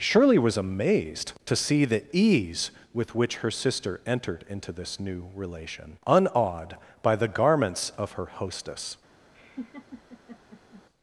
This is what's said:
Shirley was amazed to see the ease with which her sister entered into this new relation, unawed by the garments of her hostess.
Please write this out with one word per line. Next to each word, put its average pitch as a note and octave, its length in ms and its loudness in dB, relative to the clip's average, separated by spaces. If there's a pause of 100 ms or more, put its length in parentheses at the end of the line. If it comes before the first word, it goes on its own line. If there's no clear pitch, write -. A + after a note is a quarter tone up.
Shirley B3 380 6
was A2+ 180 2
amazed F#2+ 760 -2 (120)
to B2+ 100 0
see D3 300 2
the A2+ 180 0 (100)
ease D#3 580 2 (220)
with A2+ 220 -4
which A#2+ 220 0
her A2+ 140 -2
sister - 540 -4
entered A2+ 420 -4
into G2 240 -10
this F2 260 -10
new F#2 380 -8
relation, E2 640 -12 (100)
unawed A#2+ 720 2 (240)
by A2 160 4
the A2+ 100 2
garments A2 720 2
of G#2 160 -6
her F#2 120 -6
hostess. - 720 -10 (2000)